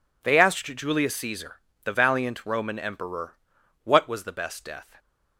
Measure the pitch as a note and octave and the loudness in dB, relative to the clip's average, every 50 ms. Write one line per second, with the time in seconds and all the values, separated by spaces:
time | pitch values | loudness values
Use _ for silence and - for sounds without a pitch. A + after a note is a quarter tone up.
0 | _ _ _ _ _ B2 C#3 D#3 F3+ F#3+ F#3 - - - C3 A#2+ C#3 C#3+ D#3 D3+ | _ _ _ _ _ 4 6 6 6 6 4 -2 -8 -10 -10 -6 -4 -2 0 0
1 | D3 C3 - - - A#2 G#2+ F#2 E2+ - - _ _ _ _ _ _ G#2+ G2+ A#2+ | 0 0 -2 -6 -6 -8 -8 -8 -10 -14 -18 _ _ _ _ _ _ -4 2 4
2 | B2 C3 C3 C3 B2+ B2 A#2 - - G#2 A2+ A2+ A2 G#2+ G#2+ G#2+ E2 G#2+ G2+ - | 4 4 4 2 0 -4 -6 -6 -6 -4 -2 -2 -2 -4 -6 -6 -6 -8 -6 -6
3 | F2+ F2+ F2+ E2+ E2+ E2+ _ _ _ _ _ _ _ _ _ _ _ A2 C#3 D#3 | -8 -6 -6 -6 -8 -8 _ _ _ _ _ _ _ _ _ _ _ 4 4 4
4 | - - A#2 G#2+ F#2 G2 F#2 - E2+ E2 - - _ D#2 D2 C#2 - _ - - | 4 4 -8 -6 -8 -10 -8 -6 -8 -8 -8 -12 _ -14 -14 -14 -16 _ -20 -20
5 | _ _ _ _ _ _ _ | _ _ _ _ _ _ _